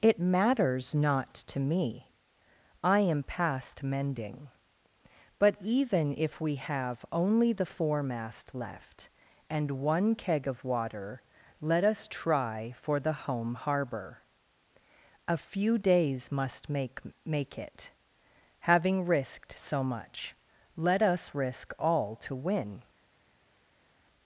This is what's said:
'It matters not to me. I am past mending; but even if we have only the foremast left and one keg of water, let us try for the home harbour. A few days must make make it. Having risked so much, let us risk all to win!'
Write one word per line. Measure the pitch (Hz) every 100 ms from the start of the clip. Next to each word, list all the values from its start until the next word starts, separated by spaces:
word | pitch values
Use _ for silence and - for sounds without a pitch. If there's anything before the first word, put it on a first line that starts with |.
'It | 226 220
matters | 180 180 214 254 147 131 127
not | 151 147 139 -
to | - - -
me. | 139 175 135 - - _ _ _ _ _ _ _
I | 175 202
am | 196 151
past | - - 170 131 - -
mending; | 135 139 139 127 104 120 143 _ _ _ _ _ _ - - _
but | 208 202
even | 202 247 262 175 147 143
if | 156 -
we | 160
have | 143 - 139 127 123 -
only | 170 185 220 233
the | 208 180
foremast | - 156 147 139 120 113 - -
left | 131 107 - - - - _ _ _ _
and | 151 147 135
one | 143 165 208
keg | 220 - 151 135
of | 123
water, | 127 123 113 107 98 127 _ _ - _
let | 151 165
us | 202 214 -
try | - 165 147 120 110 117 123
for | - 147
the | 147 147 -
home | 123 113 120
harbour. | - 143 127 113 92 - _ _ _ _ _ _ _ _ - _ -
A | 165
few | - 196 208 233
days | 190 180 156 131 -
must | 139 135 - -
make | 143 131 - - - -
make | 151 139 -
it. | 107 - - _ _ _ _ _ _ _
Having | - 170 175 190 175
risked | 156 135 - - -
so | - 143
much, | 131 117 - - - - _ _ _ -
let | 165 196
us | 208 175 -
risk | 143 131 123 - -
all | 160 165 104 113
to | -
win!' | 131 151 202 104 101 - _ _ _ _ _ _ _ _ _ _ _ _ _